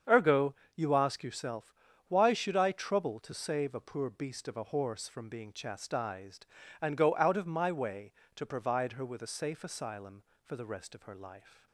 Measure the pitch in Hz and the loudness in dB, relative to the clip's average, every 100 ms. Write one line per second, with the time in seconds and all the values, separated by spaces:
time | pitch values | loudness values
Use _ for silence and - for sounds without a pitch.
0 | - 233 156 139 139 - _ - 156 139 | 8 8 8 6 4 -4 _ -4 4 4
1 | 139 - 131 - 131 113 - _ _ _ | 4 0 -8 -8 -8 -8 -12 _ _ _
2 | _ 180 226 240 - 190 190 185 - 202 | _ 6 6 4 0 2 2 0 0 0
3 | 156 110 - 160 - 151 143 123 - 147 | 0 -6 -10 -10 -4 -2 -2 -4 -8 -4
4 | 131 104 139 120 - 113 107 147 131 110 | -4 -4 -8 -8 -10 -8 -4 -2 -2 -4
5 | - - 113 117 107 - 120 98 - 135 | -10 -10 -10 -12 -12 -10 -10 -8 -4 -4
6 | 113 95 98 - - - - - 156 147 | -4 -6 -12 -18 -20 -20 -20 -6 -4 4
7 | 156 - 160 185 170 160 175 165 117 98 | 4 6 4 4 -2 -2 0 0 -4 -4
8 | 101 _ _ - 147 131 113 123 127 117 | -14 _ _ -12 -6 -4 0 0 0 -4
9 | 127 117 113 - 151 160 - - 120 104 | -8 -8 -10 -6 -6 -6 -10 -8 -8 -8
10 | 98 101 _ _ _ 131 113 98 - - | -12 -16 _ _ _ -10 -6 -8 -10 -16
11 | - 95 95 98 - - _ | -16 -14 -14 -16 -20 -20 _